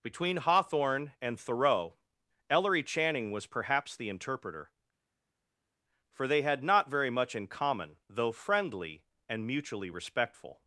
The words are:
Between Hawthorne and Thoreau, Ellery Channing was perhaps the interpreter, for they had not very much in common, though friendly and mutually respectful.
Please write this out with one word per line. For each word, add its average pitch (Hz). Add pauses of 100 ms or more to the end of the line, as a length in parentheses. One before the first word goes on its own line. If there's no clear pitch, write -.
Between 175
Hawthorne 147 (100)
and 120
Thoreau, 120 (540)
Ellery 180
Channing 151
was 104
perhaps 131
the 113
interpreter, 92 (1400)
for 135
they 147
had 139
not 190
very 139
much 123
in 104
common, 101 (120)
though 113
friendly 113 (240)
and 113
mutually 113
respectful. 87